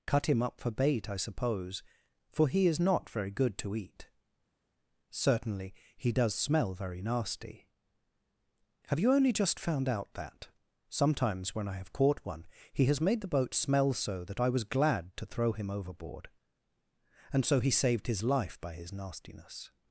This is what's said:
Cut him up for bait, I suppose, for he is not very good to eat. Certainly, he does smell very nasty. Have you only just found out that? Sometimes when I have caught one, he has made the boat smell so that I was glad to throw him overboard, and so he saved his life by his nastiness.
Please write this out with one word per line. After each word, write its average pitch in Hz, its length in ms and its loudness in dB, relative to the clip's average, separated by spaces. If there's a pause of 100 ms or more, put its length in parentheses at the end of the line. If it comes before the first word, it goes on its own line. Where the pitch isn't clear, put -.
Cut - 220 2
him 123 140 4
up - 180 -2
for 120 120 -2
bait, 131 380 2
I 101 80 -2
suppose, 98 680 -2 (460)
for 156 180 4
he 180 200 4
is 165 120 2
not 175 300 2
very 101 220 -4
good 113 280 0
to 101 160 -4
eat. - 340 -10 (1000)
Certainly, 104 640 0 (220)
he 120 160 0
does 113 220 2
smell 139 400 0
very 90 280 -6
nasty. - 680 -6 (1160)
Have 139 140 -2
you 233 120 4
only 269 200 4
just - 280 0
found 135 280 0
out 110 260 -4
that? - 340 -10 (420)
Sometimes 113 680 0
when 101 120 -2
I 98 60 -4
have 95 200 -10
caught 143 300 2
one, 82 220 -8 (260)
he 135 140 2
has 139 140 2
made 214 220 2
the 185 60 -8
boat 135 260 0
smell 139 400 2
so 95 300 -4
that 92 160 -6
I 127 100 4
was 123 140 0
glad 123 540 0
to 107 80 -6
throw 117 260 0
him 104 180 -4
overboard, 90 580 -8 (1040)
and 131 140 2
so 131 160 4
he - 80 2
saved 120 380 2
his 101 140 0
life 123 380 0
by 87 140 -8
his 85 180 -10
nastiness. - 800 -12 (200)